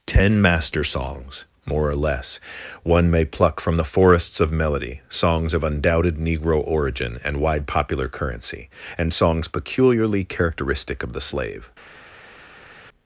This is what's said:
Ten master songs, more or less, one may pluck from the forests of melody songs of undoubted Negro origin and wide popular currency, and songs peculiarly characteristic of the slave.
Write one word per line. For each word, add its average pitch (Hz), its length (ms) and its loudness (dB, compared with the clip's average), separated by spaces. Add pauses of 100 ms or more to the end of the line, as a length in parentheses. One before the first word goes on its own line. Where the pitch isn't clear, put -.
Ten 104 360 4
master 82 420 2
songs, 65 600 -4 (200)
more 76 240 0
or 71 60 -2
less, 73 440 -2 (440)
one 85 260 4
may 82 140 4
pluck - 380 0
from 82 160 0
the 82 80 0
forests 90 560 4
of 78 120 2
melody 71 560 -2
songs 82 460 2
of 80 100 0
undoubted 82 540 2
Negro 80 480 0
origin 67 580 -2
and 71 160 -4
wide 76 280 0
popular 71 400 -2
currency, - 600 -6 (280)
and 80 160 0
songs 82 340 2
peculiarly 110 760 0
characteristic 69 800 -4
of 60 100 -10
the 73 80 -6
slave. 57 480 -4 (1400)